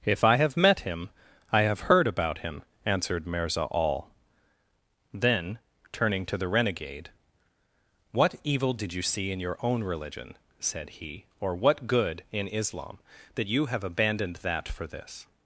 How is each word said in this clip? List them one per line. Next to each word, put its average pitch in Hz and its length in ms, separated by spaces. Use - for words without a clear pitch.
If 104 200
I 117 140
have 143 200
met 190 240
him 87 280
I 110 120
have 107 180
heard 180 260
about 85 320
him," - 240
answered 90 420
Mirza 85 380
'All; 76 440
then, 104 460
turning 98 360
to 104 100
the 90 100
renegade," 85 640
What 131 320
evil 135 300
did 107 200
you 90 80
see 98 300
in 92 80
your 90 220
own 120 220
religion," 76 520
said - 320
he," - 340
or 95 160
what 127 320
good 98 440
in 101 160
Islam, 101 520
that 107 120
you 131 200
have 113 160
abandoned 101 540
that 82 300
for - 200
this - 400